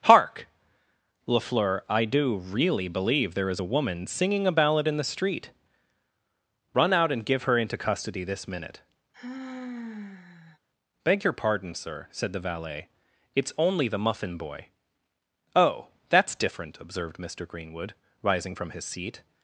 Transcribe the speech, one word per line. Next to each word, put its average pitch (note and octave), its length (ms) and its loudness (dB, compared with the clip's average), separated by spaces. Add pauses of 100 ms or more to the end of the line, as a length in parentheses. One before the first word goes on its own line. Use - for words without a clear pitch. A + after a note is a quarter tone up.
Hark! - 420 6 (800)
Lafleur, A2 600 2
I A2+ 180 2
do B2+ 300 0
really G2 520 0
believe G2 480 0
there F#2+ 160 0
is F#2 100 -2
a F#2 60 -2
woman F#2 420 -2
singing G3 400 0
a F3+ 40 2
ballad D3+ 360 2
in D3+ 80 0
the D3 80 -2
street! - 480 -4 (1200)
Run E3+ 200 4
out E3 180 4
and A2+ 140 -2
give C3 180 0
her B2 140 4
into A2+ 180 0
custody G2 480 -2
this F#2+ 240 -4
minute." F2 320 -8 (2250)
"Beg G3 200 2
your E3 100 2
pardon, G2 420 0
sir," D#2 340 -8
said G2+ 240 -4
the F#2+ 60 -4
valet: E2 480 -6 (480)
"it's - 240 0
only E3+ 280 2
the G#2 140 -2
muffin G#2 380 -2
boy." D2 300 -10 (880)
"Oh! E3 340 4 (200)
that's F#3 240 6
different," E2+ 460 -4
observed E2+ 400 -6
Mister F2 260 -8
Greenwood, E2 480 -10 (300)
rising F#2 320 2
from F2 160 -6
his E2 160 -10
seat. - 380 -8 (200)